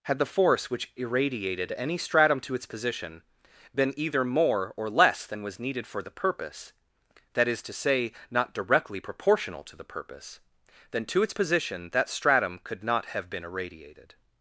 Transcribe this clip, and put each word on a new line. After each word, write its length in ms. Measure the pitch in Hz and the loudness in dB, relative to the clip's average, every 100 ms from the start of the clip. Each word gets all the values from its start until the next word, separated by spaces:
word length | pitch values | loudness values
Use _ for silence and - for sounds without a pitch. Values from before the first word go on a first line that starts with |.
Had 160 | - 139 | -2 0
the 60 | |
force 440 | 143 - 185 123 - | 2 4 6 4 2
which 220 | 120 - | -4 -4
irradiated 760 | - 120 123 139 123 95 92 90 | -6 -2 2 2 0 -2 -2 -4
any 240 | - 131 175 | -2 -4 -4
stratum 420 | - 160 156 139 | 2 6 6 4
to 140 | - | 0
its 100 | 127 | -6
position, 560 | - 110 120 117 85 82 _ _ _ _ - | -6 -4 -4 -4 -10 -12 _ _ _ _ -6
been 200 | 127 135 | 0 0
either 300 | 143 156 139 | 0 -2 0
more 480 | 123 135 160 104 98 | 2 2 4 2 0
or 140 | 107 110 | -4 -2
less 360 | 113 165 - | 4 4 4
than 180 | - 104 | -8 -6
was 160 | 101 95 | -6 -6
needed 260 | 123 127 | -6 -6
for 160 | - 104 | -6 -6
the 100 | 87 | -8
purpose, 640 | - 190 - 78 - - _ _ _ _ _ _ | -2 -2 -2 -8 -10 -18 _ _ _ _ _ _
that 140 | - 120 | 0 2
is 140 | 117 | 0
to 120 | - | -6
say, 380 | - 143 135 117 - - | -4 0 0 -2 -8 -2
not 240 | 120 123 | -2 -2
directly 460 | - 95 131 - 98 | -6 2 2 2 -8
proportional 680 | - - - 208 - 78 | -8 0 4 4 0 -10
to 140 | - 76 | -14 -18
the 80 | |
purpose, 540 | - - - 69 - - _ _ _ - _ | -12 -12 -12 -16 -16 -20 _ _ _ -20 _
then 140 | 117 | -6
to 160 | 110 185 | 0 0
its 120 | 214 | 0
position 580 | - 175 170 - 90 87 | 0 2 2 0 -8 -2
that 200 | 127 135 | 0 0
stratum 500 | - 147 135 95 90 | 0 4 4 2 -6
could 200 | - 101 | -10 -6
not 240 | 107 117 - | 0 0 0
have 220 | 107 90 | -8 -6
been 140 | 90 | -8
irradiated. 720 | 85 92 90 80 73 76 - - _ _ | -6 -6 -8 -10 -18 -20 -20 -20 _ _